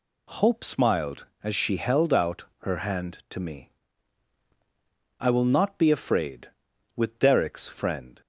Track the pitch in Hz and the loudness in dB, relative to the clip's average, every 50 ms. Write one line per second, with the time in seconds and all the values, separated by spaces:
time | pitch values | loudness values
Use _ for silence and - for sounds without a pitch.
0 | _ _ _ _ _ - - - - 233 233 _ - - - - 131 117 98 85 | _ _ _ _ _ -18 -2 2 2 2 2 _ -6 -6 0 2 2 4 4 2
1 | 78 71 71 - - _ _ _ - - - - - - 101 87 - 123 127 147 | 0 -4 -6 -10 -16 _ _ _ -6 -4 -4 -2 -2 -2 -2 -2 0 0 0 0
2 | 170 156 139 98 87 87 85 - - _ _ _ - 101 92 82 90 101 95 90 | 2 2 2 2 2 0 -4 -8 -14 _ _ _ -4 -4 -4 -2 -2 -4 -4 -4
3 | 90 90 85 - _ _ - - 90 82 76 67 62 _ _ _ _ _ _ _ | -6 -8 -10 -14 _ _ -8 -8 -6 -6 -8 -10 -16 _ _ _ _ _ _ _
4 | _ _ _ _ _ _ _ _ _ _ _ _ _ _ _ _ _ _ _ _ | _ _ _ _ _ _ _ _ _ _ _ _ _ _ _ _ _ _ _ _
5 | _ _ _ _ - 127 123 123 123 123 127 151 196 - _ _ 165 156 151 139 | _ _ _ _ 0 0 2 2 2 2 2 2 2 0 _ _ 2 2 2 0
6 | - - 110 90 80 71 65 60 - - _ _ _ _ _ _ _ _ _ - | 0 -2 0 0 0 -4 -8 -14 -20 -20 _ _ _ _ _ _ _ _ _ -4
7 | 117 110 _ _ - 135 135 101 80 78 - - - - - - - 92 82 69 | -4 -4 _ _ 4 4 4 4 2 -2 -6 -10 -14 -14 -10 -4 -4 -4 -4 -4
8 | 64 64 62 - _ | -10 -16 -20 -20 _